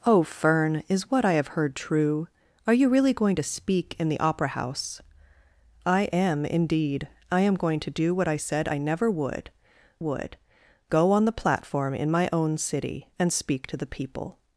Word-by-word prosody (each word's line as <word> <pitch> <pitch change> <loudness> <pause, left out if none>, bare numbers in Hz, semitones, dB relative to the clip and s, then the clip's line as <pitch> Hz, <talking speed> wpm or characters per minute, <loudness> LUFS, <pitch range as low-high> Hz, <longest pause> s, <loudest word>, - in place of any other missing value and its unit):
"Oh, 215 -7 +7
Fern, 155 0 +2
is 190 +4 -1
what 260 -4 +3
I 190 - +5
have 150 -3 +1
heard 150 -5 -2
true? 155 0 0 0.4
Are 225 - +5
you 265 +2 +6
really 265 +1 +5
going 210 -5 +2
to 155 - -1
speak 175 +5 -2
in 165 -1 0
the 150 - -2
opera 160 -2 +1
house?"" 110 - -5 0.8
I 185 +3 +4
am, 170 -5 +1
indeed. 155 -3 0 0.2
I 180 +1 +4
am 200 0 +4
going 165 -4 -1
to - - -6
do 160 +4 0
what 185 -2 +1
I 155 -1 +1
said 150 +1 -2
I 150 -3 -1
never 160 +10 0
would 150 -9 -4 0.5
would - - -6 0.5
go 165 +4 +4
on 210 +2 +5
the 225 - +2
platform 135 -9 -1
in 150 +3 -2
my 175 +2 +2
own 155 -1 +1
city, 140 -3 -4
and 175 -2 +2
speak 130 -3 -1
to 155 - -8
the 145 - -6
people. 135 0 -10
160 Hz, 190 wpm, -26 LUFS, 150-185 Hz, 0.8 s, Oh